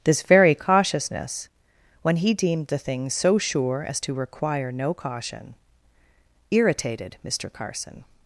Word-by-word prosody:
This 155 -2 +3
very 180 -4 +8
cautiousness, 190 -2 0 0.5
when 165 +1 +1
he 210 +7 +2
deemed 165 -7 -1
the 145 +1 -3
thing 135 -1 -6
so 180 - +3
sure 140 -7 -1
as 135 - -3
to 140 - -5
require 135 +1 -4
no 135 +6 -3
caution, 120 -9 -10 1.0
irritated 160 - 0
Mister - - -4
Carson. - - -10
150 Hz, 130 wpm, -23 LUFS, 130-185 Hz, 1.0 s, very